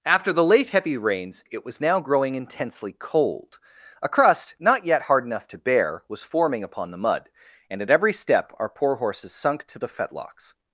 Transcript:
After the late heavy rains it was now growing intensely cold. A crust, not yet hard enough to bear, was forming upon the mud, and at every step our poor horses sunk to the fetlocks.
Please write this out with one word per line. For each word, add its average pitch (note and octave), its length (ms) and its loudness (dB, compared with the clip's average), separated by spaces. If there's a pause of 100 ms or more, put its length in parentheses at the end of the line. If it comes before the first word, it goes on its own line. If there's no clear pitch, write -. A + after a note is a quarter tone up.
After F3+ 280 2
the E3 100 4
late A3+ 260 4
heavy E3 280 0
rains F#2+ 540 -2
it A2 120 -10
was B2 160 -12
now F3+ 200 0
growing C3+ 340 0
intensely A#2+ 580 -8
cold. - 680 -2 (420)
A - 80 -4
crust, - 500 4
not A3 240 2
yet D#3+ 200 2
hard C3 240 2
enough A2+ 220 -8
to F#2+ 100 -16
bear, F2 500 0
was G#2+ 140 -10
forming D3 420 -2
upon F2+ 260 -8
the F2 60 -12
mud, F#2+ 320 -2 (420)
and G2 120 -8
at G#2 80 -6
every F3+ 240 4
step - 440 0
our A2 120 -6
poor C#3 260 -2
horses G#2+ 380 -6
sunk D3 320 -2
to - 120 -20
the A2+ 100 -6
fetlocks. - 680 -10 (200)